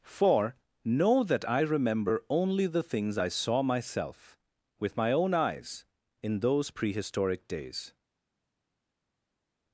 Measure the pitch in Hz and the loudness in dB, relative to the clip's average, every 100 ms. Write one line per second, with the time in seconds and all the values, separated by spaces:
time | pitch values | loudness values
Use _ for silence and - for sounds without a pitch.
0 | - - 196 131 110 - _ _ 113 127 | -16 2 4 4 2 -6 _ _ -2 2
1 | 196 262 202 120 - 127 156 151 120 110 | 4 4 2 0 0 0 2 2 2 0
2 | 104 110 _ 156 185 190 190 165 - 113 | 0 0 _ 0 0 0 0 -2 -2 -2
3 | 104 101 90 - - 123 135 123 - - | -2 -2 -2 -2 0 0 0 -2 -2 -6
4 | 73 - - - _ _ _ _ 104 - | -6 -10 -20 -20 _ _ _ _ -4 0
5 | 113 139 185 175 135 71 - - _ _ | 2 2 2 2 0 -2 -12 -14 _ _
6 | _ _ 107 104 117 143 143 - 110 104 | _ _ -4 0 2 2 -2 -4 -4 -2
7 | - - 95 92 _ 85 65 65 - _ | -4 -2 0 -2 _ -8 -6 -12 -14 _
8 | _ _ _ _ _ _ _ _ _ _ | _ _ _ _ _ _ _ _ _ _
9 | _ _ _ _ _ _ _ | _ _ _ _ _ _ _